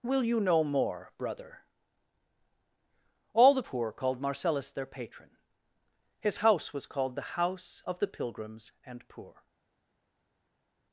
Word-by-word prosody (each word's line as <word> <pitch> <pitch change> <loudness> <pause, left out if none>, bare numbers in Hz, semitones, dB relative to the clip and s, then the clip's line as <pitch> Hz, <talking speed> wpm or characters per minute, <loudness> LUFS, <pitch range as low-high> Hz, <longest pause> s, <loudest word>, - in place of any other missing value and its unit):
Will 265 +2 +1
you 230 -1 +1
know 170 -5 +3
more, 145 -2 -2
brother? - - -8 1.7
All 255 +5 +9
the 260 - -1
poor 120 - -4
called 130 +2 -3
Marcellus 140 0 0
their 135 - -6
patron; 130 -3 -13 0.9
his 210 - +6
house 215 -7 +4
was 140 -2 -2
called 130 -2 -4
the - - -8
house 180 +1 0
of 180 0 -6
the 205 - +1
pilgrims 110 - -8
and 125 -1 -14
poor. - - -18
150 Hz, 125 wpm, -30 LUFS, 130-210 Hz, 1.7 s, All